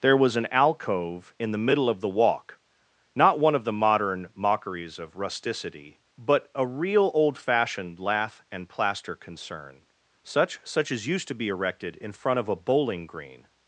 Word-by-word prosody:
There 135 +1 +7
was 130 -3 +4
an 115 -1 0
alcove 95 - +1
in 115 -1 -2
the 105 - -3
middle 130 +3 +3
of 110 -5 0
the - - -2
walk, 115 +4 +1 0.6
not - - +6
one 155 -2 +5
of 115 - -5
the 115 - -2
modern 105 -4 +2
mockeries 90 -5 -2
of 80 +2 -13
rusticity, 75 -6 -7 0.2
but 145 +4 +1
a 130 -1 0
real 185 +10 +2
old 150 -3 +3
fashioned 100 -8 -1
lath 105 +3 -2
and 90 -3 -10
plaster 100 +2 -3
concern, 70 -3 -14 0.4
such - - 0
such 145 -3 -2
as 120 +2 -5
used 180 0 -1
to 140 - -5
be 110 -3 -4
erected 95 -1 -4
in 105 -2 -11
front 125 +4 -1
of 110 -3 -3
a - - -1
bowling 125 - 0
green. 65 -5 -16
110 Hz, 175 wpm, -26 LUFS, 90-130 Hz, 0.6 s, There